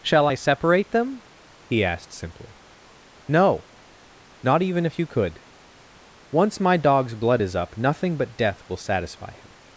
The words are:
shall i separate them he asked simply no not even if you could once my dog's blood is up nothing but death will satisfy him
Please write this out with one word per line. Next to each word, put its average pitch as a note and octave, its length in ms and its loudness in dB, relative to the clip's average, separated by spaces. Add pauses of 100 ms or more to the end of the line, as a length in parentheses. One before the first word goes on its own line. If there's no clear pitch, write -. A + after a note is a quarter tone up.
shall D3 260 2
i C#3 100 2
separate E3+ 560 0
them B3 320 -2 (420)
he A2 200 0
asked - 280 -6
simply - 440 -16 (720)
no D#3 400 2 (760)
not D3 200 2
even F3 220 0
if E3 140 -4
you E3 80 -2
could F#2 360 -2 (880)
once G3 300 0
my F3+ 160 2
dog's C3+ 380 2
blood A#2 280 2
is F#2 140 -2
up F2 200 -4
nothing D3+ 420 -2
but C3 200 -6
death G#2 300 -2
will F#2 100 -8
satisfy F#2+ 560 -6
him - 200 -20 (240)